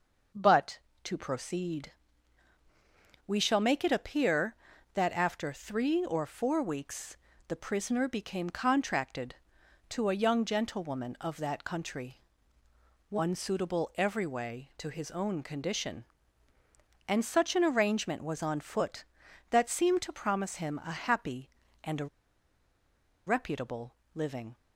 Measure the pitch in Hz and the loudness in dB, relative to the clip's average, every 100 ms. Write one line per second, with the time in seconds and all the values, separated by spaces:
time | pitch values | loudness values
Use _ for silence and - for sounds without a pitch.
0 | _ _ _ 208 196 160 - - _ _ | _ _ _ 4 8 8 6 -16 _ _
1 | - 170 - 127 - 180 180 156 - _ | -8 -6 -4 -6 -4 -4 -2 -4 -8 _
2 | _ _ _ _ _ _ _ _ _ _ | _ _ _ _ _ _ _ _ _ _
3 | _ - - 208 - 208 220 285 359 226 | _ -20 -2 0 4 4 4 4 2 2
4 | - 294 233 151 202 - - - _ - | 0 2 4 4 2 -4 -20 -20 _ 0
5 | 175 - 175 - 151 139 - 208 262 330 | 0 2 0 0 -6 -6 -4 0 2 2
6 | 359 165 151 - 247 311 220 143 143 - | 2 -2 -2 -2 0 2 0 -4 -6 -12
7 | - - _ - - 165 - 202 - 240 | -12 -18 _ -20 -8 -8 -2 -4 0 0
8 | 262 220 - 190 175 - 254 277 - 151 | 0 -2 -4 -4 -4 0 2 2 2 -2
9 | 131 - 127 - _ _ _ _ _ - | -2 -6 -8 -12 _ _ _ _ _ 0
10 | 208 196 220 233 214 208 226 208 160 131 | 0 4 4 4 2 0 -2 -4 -4 -4
11 | 123 123 170 156 151 143 - 170 165 147 | -6 -6 -6 -4 -4 -4 -4 -6 -6 -8
12 | 127 - _ _ _ _ _ _ _ _ | -10 -14 _ _ _ _ _ _ _ _
13 | _ 208 180 180 - 190 175 175 156 - | _ 0 0 0 -2 -2 0 0 0 0
14 | 196 208 170 127 120 120 139 - 156 156 | 0 0 -4 -4 -6 -8 -14 -10 -8 -6
15 | 151 170 208 175 - 147 156 208 131 85 | -8 -4 -2 -2 -4 -6 -4 -4 -6 -8
16 | - _ _ _ _ _ _ _ _ _ | -16 _ _ _ _ _ _ _ _ _
17 | - 202 226 330 339 370 339 240 208 214 | 0 0 4 2 4 4 4 4 4 2
18 | - 151 147 156 156 151 - 214 160 - | -2 -4 -4 -2 0 -2 -2 -2 -2 -4
19 | - _ - - _ 233 240 - 349 359 | -20 _ -20 -20 _ 2 4 2 4 4
20 | - - 214 196 196 - 156 147 170 160 | 0 -4 -2 0 -2 -4 -4 -4 -6 -6
21 | - 233 151 127 135 _ _ _ - 151 | 0 0 0 -8 -12 _ _ _ -6 -4
22 | 143 _ _ _ _ _ _ _ _ _ | -6 _ _ _ _ _ _ _ _ _
23 | _ _ - 247 - 143 123 117 117 _ | _ _ -2 0 0 -6 -4 -8 -10 _
24 | _ 160 156 131 113 131 _ | _ -6 -4 -4 -10 -16 _